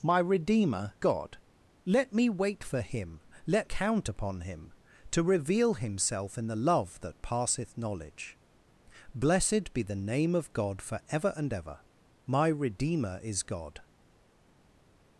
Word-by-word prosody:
My 175 +3 +5
Redeemer 180 - +3
God! - - 0 0.5
let 245 +3 +3
me 240 +2 +5
wait 200 -1 -1
for 130 - -2
Him, 85 - -8 0.2
let 210 +6 +2
count 200 - 0
upon 100 -4 -6
Him, 85 -3 -12 0.4
to 170 - +4
reveal 190 - +4
Himself 100 -3 -1
in 115 -2 -4
the 115 - -4
love 135 - +2
that - - -11
passeth 120 -1 -1
knowledge. 100 -10 -8 0.7
Blessed 185 +6 +3
be 120 -2 -1
the 100 -2 -6
name 145 - +1
of 170 -5 0
God 100 0 -3
for - - -6
ever 155 +7 +1
and 145 -5 -3
ever: 80 -6 -9 0.4
My 140 +5 +3
Redeemer 135 - -1
is 105 -4 -1
God 80 -3 -9
130 Hz, 140 wpm, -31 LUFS, -, 0.7 s, My